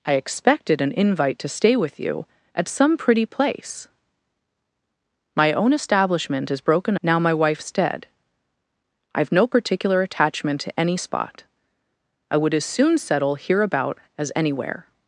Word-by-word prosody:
I 145 - +1
expected 160 - +1
an 140 0 0
invite 185 -9 +1
to - - -6
stay 215 - +3
with 240 - -2
you - - -5 0.3
at - - -2
some 290 +4 +3
pretty 230 -5 +3
place. 275 +5 -4 1.5
My 155 0 +4
own 230 - +3
establishment 185 - 0
is 135 -1 -3
broken 175 +8 +1
now 165 0 +2
my 165 -1 +2
wife's 155 -1 0
dead. - - -2 1.1
I've 150 - -1
no 185 +7 +5
particular 195 -6 +1
attachment 150 -5 -1
to - - -7
any 175 +2 +1
spot; 180 - -6 0.9
I 150 - +2
would 155 +1 +1
as 155 -1 +1
soon 315 - +2
settle 145 - -1
hereabout 195 +7 0 0.2
as 150 -2 -4
anywhere." 150 -5 -3
165 Hz, 145 wpm, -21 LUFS, 150-210 Hz, 1.5 s, no